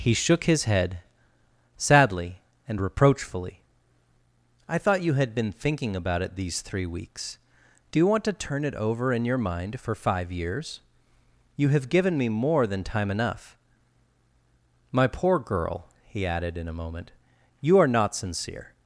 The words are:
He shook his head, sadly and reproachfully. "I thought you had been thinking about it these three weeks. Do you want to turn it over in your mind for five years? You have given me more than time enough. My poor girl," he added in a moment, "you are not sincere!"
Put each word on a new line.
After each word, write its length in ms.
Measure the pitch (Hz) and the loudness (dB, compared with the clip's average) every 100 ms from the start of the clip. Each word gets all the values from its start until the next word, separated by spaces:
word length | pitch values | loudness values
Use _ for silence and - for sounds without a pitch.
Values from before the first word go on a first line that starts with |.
He 140 | 123 | 2
shook 300 | 110 - 170 | 2 4 2
his 180 | - 156 | 4 2
head, 380 | - 98 90 92 _ _ _ _ _ _ _ _ | 2 2 2 -4 _ _ _ _ _ _ _ _
sadly 640 | - 147 131 90 87 92 _ _ - | 6 6 6 0 -6 -10 _ _ -8
and 140 | 104 | -4
reproachfully. 800 | 95 - 139 135 - 92 90 92 _ _ _ _ _ _ _ _ _ _ - | -4 4 4 4 -4 -8 -10 -14 _ _ _ _ _ _ _ _ _ _ -6
"I 120 | 165 | -2
thought 240 | 208 190 | 0 2
you 140 | 170 139 | 2 0
had 200 | 131 113 | 0 0
been 160 | 110 | -4
thinking 420 | - 147 151 120 | -2 -4 -2 -4
about 280 | 92 90 87 | -4 -2 -2
it 140 | 92 92 | -2 -4
these 260 | 90 - | -6 -6
three 240 | - 101 90 | -6 -6 -4
weeks. 520 | 85 - - - - _ _ _ _ _ | -8 -10 -14 -14 -14 _ _ _ _ _
Do 80 | 156 | 2
you 80 | |
want 180 | 180 220 | 4 2
to 80 | 214 | -2
turn 300 | 185 - 143 | -6 -6 -4
it 120 | 147 | -4
over 360 | - 107 113 127 | -2 -2 0 0
in 140 | 120 | 0
your 140 | 117 131 | 0 0
mind 420 | 101 87 92 123 | -2 -4 -6 -8
for 140 | - | -6
five 360 | 107 117 92 87 | -2 0 0 -2
years? 500 | 87 85 110 156 - _ _ _ _ _ _ _ | -4 -4 -6 -8 -16 _ _ _ _ _ _ _
You 140 | - 143 | 0 2
have 200 | 147 127 | 2 2
given 300 | 175 185 156 | 2 2 0
me 100 | 120 | 0
more 380 | 110 135 160 113 | 0 0 2 2
than 160 | 98 | -2
time 280 | 92 110 101 | -2 -2 -2
enough. 460 | 101 110 92 - _ _ _ _ _ _ _ _ _ _ _ _ _ _ | -2 -2 -4 -14 _ _ _ _ _ _ _ _ _ _ _ _ _ _
My 160 | 127 127 | 2 2
poor 320 | - 180 175 | 2 2 2
girl," 500 | 117 92 82 85 - _ | 0 -2 -2 -6 -10 _
he 220 | _ 104 90 | _ -4 -2
added 320 | 85 87 85 | -2 -4 -6
in 100 | 82 | -8
a 120 | 82 | -8
moment, 300 | 82 82 - _ _ _ _ _ | -8 -10 -14 _ _ _ _ _
"you 160 | 143 196 | 4 6
are 100 | 151 | 6
not 260 | 120 104 | 4 2
sincere!" 580 | - 92 82 - 82 - _ | -2 -8 -8 -10 -12 -16 _